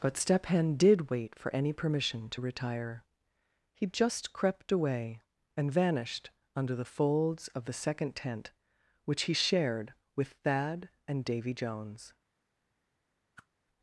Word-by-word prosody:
But 135 0 0
Step 185 0 +4
Hen 165 -4 +3
did 180 -6 +8
wait 120 -3 -3
for - - -5
any 145 +3 +1
permission 145 -8 -1
to 125 - -6
retire. 120 -2 -5 0.7
He - - -3
just 230 +5 +1
crept 190 -1 -1
away, 125 - 0 0.3
and 145 -2 0
vanished 155 -8 +1 0.2
under 130 -2 -1
the 125 - -4
folds 155 +5 +1
of 130 -3 -8
the 130 - -6
second 150 +1 -3
tent, 120 -6 -7 0.5
which 145 0 +1
he 170 - +1
shared 135 - +2 0.2
with 140 -1 -3
Thad 150 +6 0 0.2
and 140 -3 -2
Davy 120 0 -2
Jones. 110 -3 -8
140 Hz, 135 wpm, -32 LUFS, 120-160 Hz, 0.7 s, did